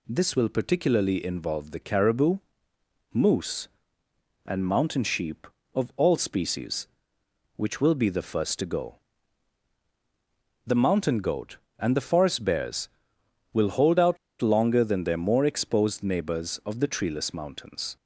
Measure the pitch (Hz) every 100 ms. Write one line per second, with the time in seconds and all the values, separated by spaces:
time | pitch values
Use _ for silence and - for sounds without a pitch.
0 | - 123 185 - 113 - - 180 143 117
1 | 98 92 90 90 80 78 76 82 - 101
2 | 104 117 151 196 _ _ _ _ _ _
3 | _ 110 190 120 - - - _ _ _
4 | _ _ _ _ - 95 92 101 156 -
5 | 113 - 82 78 - _ _ 131 123 -
6 | 165 170 - 98 80 - 60 - - _
7 | _ _ _ _ _ - 107 - 147 151
8 | 107 90 - 82 78 - 90 82 60 -
9 | _ _ _ _ _ _ _ _ _ _
10 | _ _ _ _ _ _ - 120 131 202
11 | 165 113 90 69 55 - _ - 110 131
12 | - 170 185 - 98 80 62 - - _
13 | _ _ _ _ _ 110 104 113 151 170
14 | 175 175 _ _ 113 107 117 120 110 95
15 | 85 82 87 123 147 - - 110 107 -
16 | 98 90 80 82 85 - 104 113 139 -
17 | 90 76 - 85 73 67 - - - -